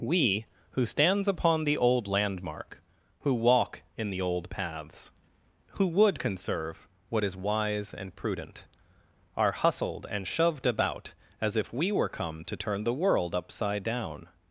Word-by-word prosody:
We, 115 Hz, -, +3 dB, 0.2 s
who 130 Hz, -, +1 dB
stands 190 Hz, -, +3 dB
upon 165 Hz, -4 st, +3 dB
the 150 Hz, 0 st, +2 dB
old 125 Hz, -3 st, +3 dB
landmark, 100 Hz, -2 st, -2 dB, 0.4 s
who 135 Hz, -3 st, +1 dB
walk 120 Hz, -8 st, +3 dB
in 110 Hz, -2 st, -3 dB
the 95 Hz, -1 st, -3 dB
old 90 Hz, -1 st, -2 dB
paths, 80 Hz, -2 st, -7 dB, 0.7 s
who 195 Hz, -, +3 dB
would 200 Hz, +3 st, +4 dB
conserve 90 Hz, -4 st, -4 dB, 0.2 s
what 110 Hz, -2 st, +1 dB
is 95 Hz, -2 st, -3 dB
wise 105 Hz, +1 st, -1 dB
and 95 Hz, -2 st, -9 dB
prudent, 90 Hz, -8 st, -6 dB, 0.7 s
are -, -, +3 dB
hustled -, -, +1 dB
and 100 Hz, -2 st, -3 dB
shoved 165 Hz, -, +1 dB
about 120 Hz, -, 0 dB, 0.3 s
as 110 Hz, 0 st, 0 dB
if 110 Hz, -, -1 dB
we 165 Hz, +11 st, +1 dB
were 205 Hz, -, +2 dB
come 80 Hz, 0 st, -6 dB
to -, -, -4 dB
turn 105 Hz, -1 st, -3 dB
the 120 Hz, +2 st, +1 dB
world 130 Hz, -, +2 dB
upside 100 Hz, +3 st, -1 dB
down. 100 Hz, -9 st, -4 dB
105 Hz, 155 wpm, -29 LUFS, 95-135 Hz, 0.7 s, would